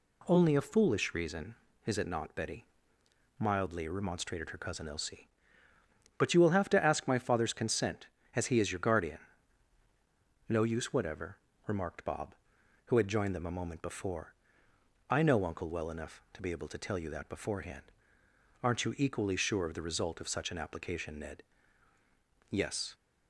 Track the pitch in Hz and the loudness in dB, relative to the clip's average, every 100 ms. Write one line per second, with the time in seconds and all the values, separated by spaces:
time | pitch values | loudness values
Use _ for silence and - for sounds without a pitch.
0 | _ _ - 180 170 143 - 220 202 101 | _ _ 4 6 8 4 4 4 4 2
1 | - 85 82 82 78 - _ _ - 101 | 0 -2 -4 -6 -10 -14 _ _ -4 -2
2 | 87 82 78 - 80 85 _ _ _ _ | -2 -4 -6 -6 -8 -8 _ _ _ _
3 | _ _ _ _ 110 98 92 85 80 95 | _ _ _ _ 0 0 0 -4 -6 -4
4 | 98 87 - 90 80 - - 85 78 71 | -4 -6 -6 -6 -8 -8 -8 -8 -8 -8
5 | - - - _ _ _ _ _ _ _ | -8 -10 -20 _ _ _ _ _ _ _
6 | _ _ 131 175 170 190 202 196 156 156 | _ _ 4 8 8 6 4 6 6 4
7 | - 127 - 117 113 - 113 - 123 113 | 2 0 2 2 2 0 -2 0 0 -4
8 | - _ _ - - 120 95 90 117 110 | -14 _ _ -4 2 2 2 0 4 4
9 | 82 - - _ _ _ _ _ _ _ | 2 -8 -20 _ _ _ _ _ _ _
10 | _ _ _ _ - 110 113 113 - 139 | _ _ _ _ -2 0 2 0 0 -2
11 | 87 80 82 - _ _ - 101 85 - | -2 -6 -10 -12 _ _ -4 -2 -4 -6
12 | - 71 73 - _ _ _ _ - 123 | -6 -6 -8 -14 _ _ _ _ 2 2
13 | 98 107 101 90 85 90 85 85 87 - | 4 0 0 -4 -4 -6 -6 -8 -10 -6
14 | 101 82 - _ _ _ _ _ _ _ | -6 -6 -10 _ _ _ _ _ _ _
15 | - 131 160 117 87 82 85 85 80 80 | -2 2 4 4 2 -4 -4 -4 -4 -6
16 | 80 - _ - 92 82 76 - - 95 | -10 -14 _ -8 -6 -6 -8 -10 -6 -4
17 | 80 73 - 92 - 98 85 69 - _ | -4 -8 -10 -8 -6 -6 -6 -14 -18 _
18 | _ _ _ _ _ _ 123 117 113 - | _ _ _ _ _ _ 0 0 -2 0
19 | 139 - 101 92 - 104 82 82 82 82 | -2 0 0 2 0 0 -2 -4 -4 -2
20 | 90 78 85 - - 90 76 - - 85 | -2 -4 -6 -6 -6 -6 -8 -8 -6 -6
21 | - 76 73 73 _ _ _ _ _ _ | -6 -10 -12 -14 _ _ _ _ _ _
22 | _ _ _ _ _ 101 73 - - - | _ _ _ _ _ -4 -2 -4 -8 -12
23 | _ _ | _ _